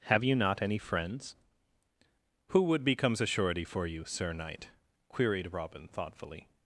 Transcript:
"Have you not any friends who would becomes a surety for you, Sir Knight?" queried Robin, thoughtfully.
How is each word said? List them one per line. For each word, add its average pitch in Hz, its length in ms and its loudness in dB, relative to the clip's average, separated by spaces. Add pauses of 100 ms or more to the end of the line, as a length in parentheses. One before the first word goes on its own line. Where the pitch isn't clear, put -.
"Have 110 180 4
you 131 120 4
not 101 260 2
any 104 160 0
friends 95 580 -4 (1120)
who 185 140 6
would 160 200 2
becomes 127 380 2
a 113 40 4
surety 90 380 0
for 87 240 -4
you, 80 180 -6
Sir 85 280 -4
Knight?" 80 360 -10 (380)
queried 95 460 0
Robin, 80 340 -8
thoughtfully. 73 600 -10 (180)